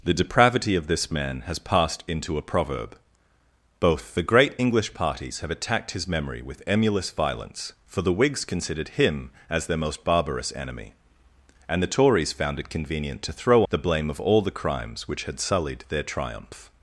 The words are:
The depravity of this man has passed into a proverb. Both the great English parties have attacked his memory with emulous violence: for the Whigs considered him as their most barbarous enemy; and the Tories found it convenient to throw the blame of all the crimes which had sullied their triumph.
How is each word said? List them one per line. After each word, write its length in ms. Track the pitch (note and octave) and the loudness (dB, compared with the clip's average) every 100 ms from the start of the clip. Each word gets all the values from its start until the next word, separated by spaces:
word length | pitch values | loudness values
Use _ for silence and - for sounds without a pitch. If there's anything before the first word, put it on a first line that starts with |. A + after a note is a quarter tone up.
The 120 | - | 0
depravity 600 | E2+ F2+ - B2 A#2+ G#2+ | 0 2 6 6 4 2
of 120 | F2+ D#2 | 0 2
this 240 | D#2+ - | -2 0
man 320 | D2+ C2+ C2 | -2 -4 -6
has 140 | F2 D#2+ | -6 -8
passed 440 | - F#2+ D#2+ - - | 2 2 2 -2 -6
into 300 | D#2+ D2 D#2 | -6 -2 -4
a 40 | |
proverb. 560 | - F#2 C#2+ C2 A1 - _ _ _ _ _ _ _ _ | 0 0 0 -4 -8 -14 _ _ _ _ _ _ _ _
Both 360 | F2 D#2 - | 4 4 0
the 80 | - | -4
great 300 | E2 A#2 C#3+ - | 4 6 6 2
English 380 | B2+ A2+ G#2 | 2 2 0
parties 460 | - E2 C#2+ C2 - | -2 -2 -2 -8 -8
have 100 | D#2 | -6
attacked 400 | E2 - A#2 - | -6 -2 -4 -2
his 160 | G2 E2+ | -8 -2
memory 340 | E2 C#2 A#1+ | -2 -2 -8
with 220 | B1+ C#2 | -10 -8
emulous 460 | - G#2 A2 G2+ - | 0 2 4 2 -2
violence: 640 | - D2 A#1 G1+ - - - _ | -2 -2 -2 -10 -12 -14 -14 _
for 140 | - | -2
the 100 | F2+ | 0
Whigs 320 | F2+ D3 C3+ | 2 2 0
considered 540 | - F2+ - D#2 D2+ - | -4 -6 -4 -6 -6 2
him 320 | C3 C#2+ B1+ - - | 2 2 -10 -18 -4
as 200 | E2 - | -4 -2
their 100 | E2 | -2
most 260 | D#2 D2+ | -2 -4
barbarous 480 | - E2+ D2+ B1+ - | 2 2 2 -4 -6
enemy; 420 | C2+ C2 A#1+ G#1 _ _ _ _ _ _ _ - | -8 -10 -10 -14 _ _ _ _ _ _ _ -4
and 140 | F2 | -2
the 100 | F2+ | 0
Tories 380 | - C3+ G2+ D2 | 4 6 6 0
found 280 | - D2 C#2+ | -2 -2 -2
it 100 | - | -6
convenient 520 | E2 D2+ D#2 C#2+ B1+ | -6 -4 -4 -4 -6
to 120 | - | -10
throw 300 | - - A#2+ G2 | -4 4 6 6
the 80 | D#2+ | 0
blame 320 | F2 D#2+ D2+ | 0 0 0
of 100 | C#2+ | -2
all 220 | F#2 G#2+ | 4 4
the 100 | F#2+ | 2
crimes 580 | - D#2+ C2+ A1+ A1+ - | -4 -4 -4 -6 -10 -8
which 160 | C#2 | -8
had 140 | - C#2 | -6 -6
sullied 460 | - F#2+ D2+ B1+ - | -2 -2 -2 -8 -6
their 120 | D#2 | -6
triumph. 680 | C#2+ - B1+ G#1+ - - - _ | -4 -6 -6 -10 -14 -20 -20 _